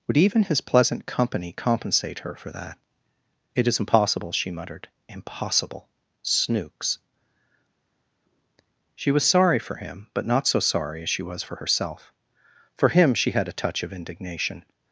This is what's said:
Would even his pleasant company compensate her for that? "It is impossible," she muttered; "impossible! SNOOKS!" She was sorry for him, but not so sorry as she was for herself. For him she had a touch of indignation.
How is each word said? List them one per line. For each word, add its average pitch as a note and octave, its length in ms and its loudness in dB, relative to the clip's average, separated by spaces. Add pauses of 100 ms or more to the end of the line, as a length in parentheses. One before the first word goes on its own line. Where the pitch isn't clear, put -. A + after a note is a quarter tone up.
Would A#2 100 2
even G3+ 260 6
his F3 200 0
pleasant - 440 2
company F2+ 480 -2
compensate - 680 -2
her F2 160 -10
for - 160 -12
that? E2+ 260 -12 (760)
"It A#2+ 140 2
is A#2+ 120 0
impossible," G2+ 520 2
she - 180 -4
muttered; E2+ 380 -10 (220)
"impossible! - 800 -4 (340)
SNOOKS!" - 760 -2 (2000)
She - 160 0
was D3 140 2
sorry F3+ 340 4
for - 180 -8
him, F#2 360 -12
but G#2 140 -2
not A#2+ 200 2
so - 120 2
sorry D#2+ 420 -2
as E2 80 -6
she - 140 -4
was F2 200 -8
for - 120 -10
herself. - 580 -4 (600)
For C3 140 4
him D#3 260 6
she - 160 0
had G2 180 0
a - 100 -10
touch - 240 -4
of F2 100 -8
indignation. F2 680 -8 (280)